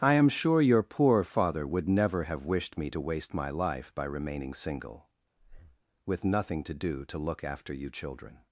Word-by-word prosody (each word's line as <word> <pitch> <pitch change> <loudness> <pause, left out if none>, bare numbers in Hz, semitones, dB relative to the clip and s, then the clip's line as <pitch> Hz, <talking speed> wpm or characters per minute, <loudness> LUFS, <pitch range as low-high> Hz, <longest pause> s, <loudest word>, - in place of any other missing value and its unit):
I 140 +2 +8
am 145 -1 +8
sure 160 +1 +4
your 120 -5 +7
poor 115 0 +5
father 80 -3 0
would 90 +6 -2
never 95 -2 +3
have 75 -3 -6
wished 90 +3 -2
me 75 -3 -4
to - - -6
waste 80 -1 -5
my 70 0 -3
life 75 -4 -3
by 70 - -4
remaining 70 -1 -6
single, 70 -2 -8 1.0
with - - -3
nothing 95 -6 0
to 80 - -7
do 70 -2 -4
to - - -10
look 75 +1 -5
after - - -7
you 70 0 -8
children. - - -11
80 Hz, 190 wpm, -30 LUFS, 70-100 Hz, 1.0 s, I